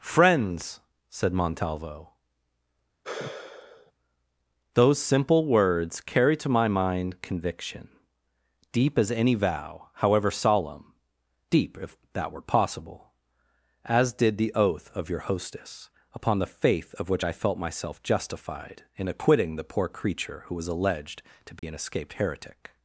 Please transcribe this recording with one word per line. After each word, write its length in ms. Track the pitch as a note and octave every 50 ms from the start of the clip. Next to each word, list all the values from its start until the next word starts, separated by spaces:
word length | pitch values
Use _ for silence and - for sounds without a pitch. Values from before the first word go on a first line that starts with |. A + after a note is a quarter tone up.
"Friends," 800 | - - - D#3 E3+ F#3 F3 D3 A2 F#2+ F2 E2+ - - - - _ _ _ _ _ _
said 220 | - - - F#2
Montalvo, 800 | F2+ F#2 F2 E2 D#2+ - F2+ E2 D#2 D2+ D#2+ D#2+ D2 D2+ D#2+ - _ _ _ _ _ _ _ _ _ _ _ _ _ _ _ _ _ _ _ - - - - - - - - - - - - - - - _ _ _ _ _ _ _ _ _ _ _ _ _ _ _ _ _ _ _
"those 280 | A#2+ A#2+ C3+ C#3+ -
simple 440 | - - C#3 C3+ C3+ - E3 D#3+ D#3+
words 560 | D3+ B2 G#2+ G2 F#2 F2 E2+ E2+ E2 - -
carry 340 | _ - - C3 A#2+ C#3+ D#3
to 140 | D3+ - C#3+
my 180 | B2 A#2 A#2
mind 540 | G#2+ G2+ F#2+ F#2+ F#2 F#2 F2+ F2+ F2+ F2+ _
conviction 640 | - - G2 F2 E2 F2 E2 - - - - B1+ - - _ _ _ _ _ _ _ _ _ _ _ _ _ _ _ _ -
deep 240 | A#2+ B2+ D3 -
as 120 | A#2+ G#2+ G2
any 240 | A#2 A2+ A2+ B2+ B2
vow 560 | G#2 G2 F#2 D#2+ D2+ D2+ D#2+ D#2+ - - _ _
however 360 | - - G#2 G#2 G#2+ G2+ G2+
solemn; 680 | - - - A2+ G#2+ G2+ E2 D2 D2 D2 - _ _ _ _ _ _ _ _ _ _ _ _ _
deep, 260 | - D#3 G2 - -
if 200 | E2 D#2+ - - _ _ _
that 180 | _ - D#2+ E2
were 240 | D#2+ C#2 - - -
possible, 600 | A#2 G2+ F#2 - F#2+ E2 - - - _ _ _ _ _ _ _ _ _ _ _ _ _ _ _ _ _
as 260 | - A#2 A#2+ B2+ B2
did 240 | - - A#2+ A2 G#2+
the 180 | G2 A2 A2 -
oath 380 | A2 G#2 F#2+ D#2+ - - - -
of 160 | G2+ E2+ -
your 200 | F2+ D#2+ - -
hostess, 600 | G2 F2+ - - - - - - - - - _ _ _ _ _
upon 280 | _ - - A#2 G#2 G2
the 140 | F#2 - -
faith 400 | _ - C3+ G2+ E2 - _ -
of 140 | - F#2 F2+
which 160 | F#2+ F2 F#2
I 80 | E2+
felt 260 | E2+ - - G#2 F#2
myself 440 | F2 E2+ E2 - - - E2 - _
justified 800 | _ - A2+ F#2+ - - - D#2+ _ - D2+ D2 C#2 - - - _ _ _
in 120 | - F#2+
acquitting 480 | F#2 E2+ - - - D#3 A#2+ F#2+ D#2+ D#2
the 160 | D#2 D#2 _
poor 160 | - G#2 F#2
creature 560 | E2 - - - G#2 E2+ - - - D2 C#2+ -
who 80 | - F2
was 120 | E2+ E2
alleged 540 | F2 E2+ E2+ F#2+ G2 F2+ D2+ C#2+ D2 - - _ - - _ _
to 80 | - F2+
be 140 | F2 E2
an 80 | D#2+ D#2
escaped 380 | D#2 - - - F2+ D2 - -
heretic." 580 | - G#2+ F2 C#2 - - - - _ _ - _ _